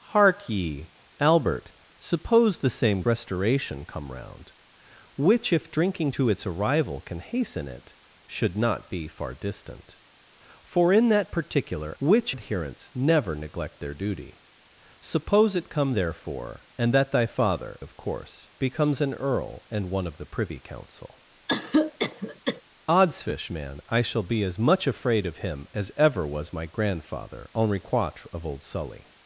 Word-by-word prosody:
Hark 205 Hz, -1 st, +5 dB
ye, 80 Hz, -6 st, -4 dB, 0.3 s
Albert, 160 Hz, +3 st, +4 dB, 0.3 s
Suppose 230 Hz, -5 st, +4 dB
the 130 Hz, -, +1 dB
same 105 Hz, -5 st, +2 dB
Restoration 115 Hz, -, 0 dB
come 75 Hz, -3 st, -9 dB
round, 65 Hz, -, -14 dB, 0.6 s
which, 195 Hz, -, +4 dB
if 165 Hz, 0 st, +2 dB
drinking 165 Hz, -1 st, +1 dB
to 130 Hz, -3 st, +2 dB
its 100 Hz, 0 st, -1 dB
arrival 105 Hz, -, 0 dB
can 85 Hz, -1 st, -9 dB
hasten 235 Hz, -, -4 dB
it, 60 Hz, -1 st, -15 dB, 0.3 s
should 85 Hz, -, -1 dB
not 115 Hz, 0 st, 0 dB
be 85 Hz, -4 st, -5 dB
far 75 Hz, -5 st, -8 dB
distant, 100 Hz, +9 st, -9 dB, 0.7 s
for 175 Hz, +1 st, +4 dB
in 230 Hz, +2 st, +7 dB
that 205 Hz, -2 st, +4 dB
particular 130 Hz, -, -3 dB
which 190 Hz, -, +4 dB
adherents 95 Hz, -, -6 dB
never 130 Hz, -, +3 dB
neglect 75 Hz, 0 st, -8 dB
their 70 Hz, 0 st, -7 dB
duty, 100 Hz, +2 st, -6 dB, 0.6 s
suppose 205 Hz, +6 st, +3 dB
it 175 Hz, -, -2 dB
come, 140 Hz, -4 st, 0 dB
therefore, 85 Hz, -, -5 dB
and 120 Hz, +1 st, +2 dB
that 135 Hz, 0 st, +5 dB
thy 120 Hz, -, +3 dB
father, -, -, -1 dB
of -, -, -16 dB
course, -, -, -8 dB
becomes 145 Hz, +2 st, +1 dB
an 135 Hz, -2 st, +1 dB
Earl 135 Hz, -1 st, -3 dB
and 105 Hz, -5 st, -4 dB
one 95 Hz, -2 st, -1 dB
of 80 Hz, -2 st, -9 dB
the -, -, -11 dB
Privy -, -, -5 dB
Council, -, -, -16 dB, 1.6 s
oddsfish, 180 Hz, -2 st, +3 dB
man, 70 Hz, -4 st, -8 dB
I 115 Hz, +1 st, +3 dB
shall 115 Hz, -1 st, 0 dB
be 105 Hz, +3 st, 0 dB
as 95 Hz, +1 st, -3 dB
much 160 Hz, +7 st, +4 dB
afraid 115 Hz, -5 st, +1 dB
of 85 Hz, -, -5 dB
him 70 Hz, -1 st, -7 dB
as 100 Hz, -2 st, -4 dB
ever 150 Hz, -, +4 dB
was 75 Hz, +3 st, -6 dB
my 80 Hz, -1 st, -5 dB
grandfather 95 Hz, -2 st, -5 dB
Henri 110 Hz, -3 st, +2 dB
Quatre -, -, -2 dB
of 85 Hz, -1 st, -8 dB
old 70 Hz, -4 st, -7 dB
Sully. -, -, -8 dB
115 Hz, 150 wpm, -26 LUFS, -, 1.6 s, in